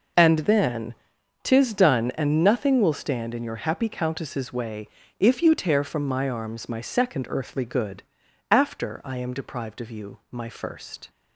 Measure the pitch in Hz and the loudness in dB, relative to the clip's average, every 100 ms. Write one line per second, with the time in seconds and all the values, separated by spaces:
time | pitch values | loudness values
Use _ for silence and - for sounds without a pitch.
0 | _ - 165 160 151 220 139 117 113 - | _ 4 6 4 2 2 2 -2 -8 -12
1 | _ _ _ _ - 262 254 208 170 123 | _ _ _ _ 2 4 4 4 4 6
2 | 120 - 147 156 180 233 277 262 190 147 | 0 0 0 4 4 4 2 4 2 0
3 | - 123 117 117 117 113 - - 226 - | -4 -4 -4 -6 -6 -4 -4 -2 -4 -2
4 | 160 160 156 143 127 123 117 107 107 _ | -4 -2 -6 -6 -4 -4 -4 -8 -10 _
5 | _ _ 208 262 330 311 180 143 143 151 | _ _ 2 4 2 2 2 2 0 -4
6 | 143 131 135 120 110 113 - 117 - - | -2 -2 -2 -2 -6 -8 -6 -8 -2 -2
7 | 247 143 123 135 127 - 120 131 104 92 | -2 -4 -4 -4 -4 -6 -2 -2 -4 -8
8 | _ _ _ _ _ 233 285 - 110 - | _ _ _ _ _ 2 2 -4 -8 -8
9 | - 127 123 127 - 127 110 - 113 110 | -8 -6 -4 -6 -6 -8 -8 -8 -10 -8
10 | 104 113 _ 123 117 - - 92 - - | -10 -14 _ -10 -10 -8 -10 -10 -16 -18
11 | - _ _ | -20 _ _